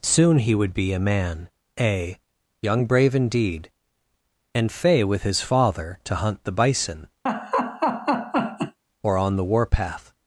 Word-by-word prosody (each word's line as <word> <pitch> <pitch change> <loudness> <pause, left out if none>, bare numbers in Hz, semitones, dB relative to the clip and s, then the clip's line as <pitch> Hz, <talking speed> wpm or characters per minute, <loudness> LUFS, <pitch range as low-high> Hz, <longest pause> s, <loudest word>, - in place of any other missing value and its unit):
Soon 165 -2 +6
he 115 -2 +2
would 105 -3 0
be 95 0 -1
a 95 - -2
man, 90 -4 -2 0.3
a, 95 -6 -1 0.4
young 110 +3 +1
brave 130 +2 +5
indeed, 115 -11 0 0.8
and 115 -2 0
fay 175 -7 +4
with 100 -1 -1
his 100 -2 +1
father 95 -9 +1
to - - -3
hunt 110 -2 -3
the - - -5
bison, 100 - 0 1.9
or 100 -3 +1
on 95 +1 +1
the 95 - -1
warpath. 110 +3 -1
105 Hz, 135 wpm, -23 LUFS, 95-120 Hz, 1.9 s, Soon